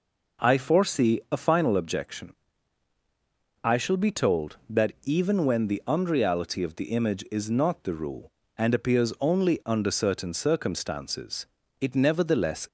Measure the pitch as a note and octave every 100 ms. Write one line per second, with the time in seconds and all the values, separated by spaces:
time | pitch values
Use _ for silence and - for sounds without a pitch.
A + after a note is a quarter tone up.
0 | _ _ _ _ A#2 C3+ - E3+ G3 -
1 | A2+ A2+ _ D3 - E3 D3+ G2 E2 F2
2 | C#2 - - _ _ _ _ _ _ _
3 | _ _ _ _ _ _ A#2 A#2+ - F#3
4 | G#3+ - A2 E2+ D2+ - - A2 G#2+ -
5 | C3+ D#3+ F3+ G3+ C#3+ A#2 G#2+ G2+ - D#3+
6 | F3+ D3+ G2+ F2 E2+ - E2+ - - A#2
7 | A2+ F#2+ - G#2+ G#2 A#2+ D#3+ E3+ - D#2+
8 | D2+ B1+ - _ _ - A2+ A#2+ C3 B2
9 | A#2 - D3 F#3 F#3 D#3+ - A2 G2+ -
10 | G#2 F#2 F2 E2+ D3 D#3+ G#2 E2+ - D2
11 | C2+ - A1+ - - _ _ _ C3+ C3
12 | C#3 D#3+ D#3+ C#3+ E2 D2+ -